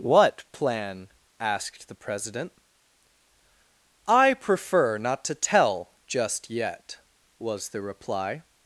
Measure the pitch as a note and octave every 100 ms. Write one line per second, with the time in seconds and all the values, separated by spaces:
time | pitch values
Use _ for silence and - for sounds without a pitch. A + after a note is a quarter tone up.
0 | A#2+ F3 F3 - - - C#3 A2+ G2+ F#2+
1 | F#2 _ _ _ A2 G2+ - - - G#2
2 | - G#2 A2 A2+ F3+ _ _ _ _ _
3 | _ _ _ _ _ _ _ _ _ _
4 | - A#3+ C4+ C4 - F#3+ - F3+ B2+ G#2+
5 | A#2+ C3+ - D3+ - G#3 B2 F#2 F2+ _
6 | _ B2+ A2 - - A2+ G#2+ E2+ - -
7 | _ _ _ _ A2+ G#2 - G#2+ G2+ G2
8 | - G2 F#2+ C#3+ _ _